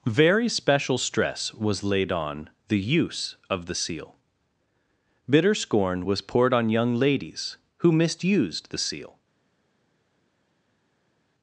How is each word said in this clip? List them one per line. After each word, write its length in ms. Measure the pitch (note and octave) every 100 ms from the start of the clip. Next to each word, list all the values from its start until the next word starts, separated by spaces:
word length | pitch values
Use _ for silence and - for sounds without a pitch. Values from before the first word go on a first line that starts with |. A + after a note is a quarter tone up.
Very 440 | - G#2+ D#3 G#3 A#3+
special 480 | - - C#3 - B2+
stress 560 | - - D#2 B1+ -
was 300 | - G#2+ G2
laid 280 | G2+ G2 F#2
on 380 | F2+ D2 D2 D#2 _ _
'the 100 | G#2+
use 580 | G2 E3 A2 - - - _
of 160 | F#2+ E2+
the 80 |
seal.' 400 | F2 - D#2+ - _ _ _ _ _ _ _ _ _ _ _ -
Bitter 240 | D3 F#3
scorn 540 | G#3+ - A2 F#2 F2+ F2+
was 160 | G2
poured 320 | - A#2+ B2+
on 160 | B2 A2+
young 260 | A2+ A#2+ A#2+
ladies 640 | C#3 C3+ E2 - - - _ _
who 120 | E3+
misused 800 | D#3+ E3 - F3 G3+ G2 D2 -
the 80 | -
seal. 420 | - D2 B1+ _ _ _ _ _ _ _ _ _ _ _ _ _ _ _ _ _ _ _ _ _ _ _